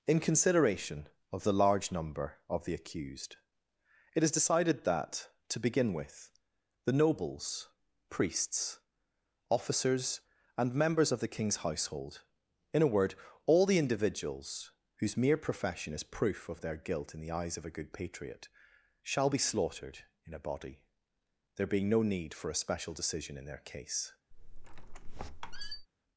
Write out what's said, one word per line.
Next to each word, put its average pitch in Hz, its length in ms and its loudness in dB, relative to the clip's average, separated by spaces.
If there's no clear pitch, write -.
In 156 120 6
consideration 147 880 2
of 98 120 -4
the 104 100 4
large 101 380 6
number 76 460 -4
of 87 160 -2
the 87 80 -2
accused, 67 640 -8
it 160 80 4
is 156 80 4
decided 165 520 2
that, - 460 -2
to - 100 -4
begin 117 340 2
with, - 380 -8
the 123 80 6
nobles, 123 760 2
priests, - 680 -2
officers, 131 720 0
and 120 160 2
members 156 380 4
of 120 80 0
the 113 80 -2
king's 107 300 -2
household 73 680 -4
in 151 80 4
a 160 60 6
word, 98 260 4
all 175 220 8
the 190 100 6
individuals 98 960 0
whose - 220 -2
mere 135 200 4
profession - 560 -4
is 76 100 -6
proof - 460 -2
of 82 120 -8
their 80 160 -6
guilt 80 360 -6
in 80 60 -10
the 80 120 -8
eyes 85 240 -4
of 78 100 -10
a 80 60 -8
good 76 220 -10
patriot - 560 -10
shall 139 260 0
be 135 100 0
slaughtered - 680 -2
in 82 80 -14
a 76 80 -10
body, 71 460 -8
there 101 100 0
being 98 240 2
no 113 120 6
need 92 320 0
for - 160 -6
a 76 60 -6
special - 380 -4
decision 76 420 -6
in 67 80 -12
their 69 180 -12
case. - 520 -10